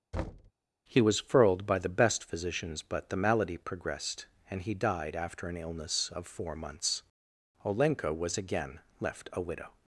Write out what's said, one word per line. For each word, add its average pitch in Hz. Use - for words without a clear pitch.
He 131
was 107
furled 101
by 95
the 90
best 104
physicians, 85
but -
the 95
malady 98
progressed, -
and 95
he 107
died 87
after 85
an 87
illness 82
of 87
four 82
months. -
Olenka 110
was 85
again 85
left -
a 95
widow. 82